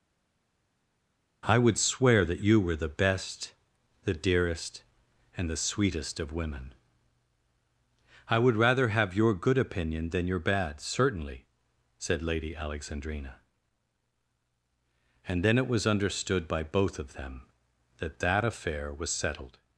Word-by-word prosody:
"I 110 +3 +6
would 120 -5 +4
swear 120 -7 +5
that 85 +1 -4
you 110 +1 +6
were 85 -5 0
the 80 +1 -4
best, 95 +4 -1 0.5
the - - -1
dearest, 90 -3 -1 0.5
and 85 -4 -4
the 80 - -5
sweetest 85 - -1
of 75 - -7
women." 75 -6 -8 1.6
"I 115 - +3
would 125 0 +4
rather 125 +3 +5
have 105 -4 +1
your 110 +1 +4
good 130 +9 +1
opinion 80 -8 -3
than 90 0 -2
your 95 +1 -1
bad, 90 -4 -1
certainly," 75 - -2 0.5
said - - -2
Lady 80 0 -4
Alexandrina. 75 -1 -9 1.9
And 90 -1 -2
then 110 +3 +5
it 130 0 +1
was 115 -4 0
understood 100 -4 0
by 80 -1 -2
both 95 +4 -1
of - - -10
them 65 -1 -13 0.6
that - - -9
that - - +2
affair 75 0 -5
was - - -4
settled. - - -5
90 Hz, 130 wpm, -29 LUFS, 80-105 Hz, 1.9 s, I